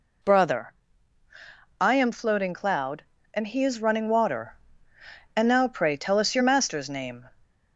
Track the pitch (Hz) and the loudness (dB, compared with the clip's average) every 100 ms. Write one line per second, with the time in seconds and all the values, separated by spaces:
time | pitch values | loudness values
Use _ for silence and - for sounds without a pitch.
0 | _ _ - 196 170 123 - _ _ _ | _ _ 4 4 4 0 -6 _ _ _
1 | _ _ _ - - - _ _ 196 269 | _ _ _ -20 -20 -20 _ _ 2 2
2 | 240 - 226 208 185 170 202 165 135 147 | 0 0 -2 0 -2 -4 -2 -2 -2 -8
3 | _ _ _ 208 214 262 269 226 220 220 | _ _ _ -8 -6 -2 -2 0 0 0
4 | 220 226 214 120 117 - _ - _ _ | 0 0 0 -4 -10 -18 _ -20 _ _
5 | - - _ - 233 254 262 - 160 143 | -20 -20 _ 0 2 2 0 0 -2 -2
6 | - 202 208 254 247 269 - 151 139 139 | 0 0 2 0 2 2 0 -6 -8 -8
7 | 127 120 123 _ _ _ _ | -10 -12 -20 _ _ _ _